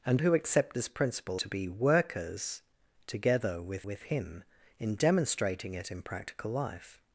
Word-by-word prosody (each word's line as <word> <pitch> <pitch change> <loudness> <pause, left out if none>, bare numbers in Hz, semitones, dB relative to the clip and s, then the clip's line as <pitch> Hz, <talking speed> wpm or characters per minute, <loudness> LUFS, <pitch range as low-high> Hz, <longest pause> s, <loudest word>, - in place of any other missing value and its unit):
And 125 0 +3
who 170 +5 +4
accept 155 -3 +4
this 120 -1 -1
principle 125 -9 -2
to 95 - -1
be 95 -2 -4
workers 135 - +2 0.5
together 105 -7 +1
with 95 +2 -8
with 100 +1 -9
Him - - -5 0.4
in 110 -2 -2
demonstrating 100 - +2
it 90 - -7
in 90 - -9
practical - - -8
life. - - -5
110 Hz, 150 wpm, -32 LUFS, 95-140 Hz, 0.5 s, who